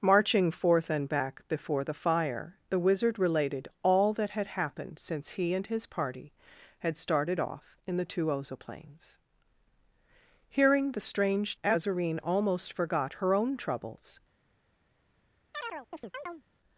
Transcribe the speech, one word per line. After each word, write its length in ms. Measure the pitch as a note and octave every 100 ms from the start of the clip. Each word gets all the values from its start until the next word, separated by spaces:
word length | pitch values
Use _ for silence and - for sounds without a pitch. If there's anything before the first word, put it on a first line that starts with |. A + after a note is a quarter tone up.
Marching 460 | F#3+ G3+ G#3 G#3 F3+
forth 400 | - F3 E3+ D#3+
and 180 | D3+ C#3
back 400 | D3 C3+ - -
before 360 | D3+ - C#3+
the 100 | C#3+
fire, 640 | D3 E3+ E3 D#3 A#2+ E3 - _
the 100 | F#3
Wizard 400 | F3+ G3 A#3 A3
related 480 | F3+ D#3+ C#3+ C3+ - _
all 300 | F#3 F#3 G#3
that 180 | G#3+ G#3
had 160 | G#3+ G3
happened 500 | - D3+ - - D#3
since 320 | - D#3 -
he 240 | - E3+
and 140 | F#3 G3
his 180 | A3+
party 480 | - - C#3 B2+ D3 _ - - - _
had 180 | E3+ D#3+
started 420 | - D#3 D3+ F3+
off 380 | C3 - - _
in 120 | - F3+
the 80 |
two 260 | F3 - D#3
Ozoplanes. 840 | C#3 C#3 B2+ - F2+ - D3+ - - _ _ _ _ _ _ _ _ _ _ _ _ _
Hearing 440 | - C4+ C#4 C#4
the 60 | A#3+
strange 560 | - - G3 G3 G#3 -
Azarine 560 | F#3 E3+ G3+ F3+ E3+ D#3+
almost 500 | - F#3+ G#3 F3+ -
forgot 420 | - E3 D#3+ C3+
her 180 | - F#3
own 220 | G3 A#3+
troubles. 640 | C4+ - A#2+ A2 - - - _ _ _ _ _ _ _ _ _ _ _ _ _ D5 A#4 D#4+ B3 D#4+ - C5 A4+ E4+ _ _ _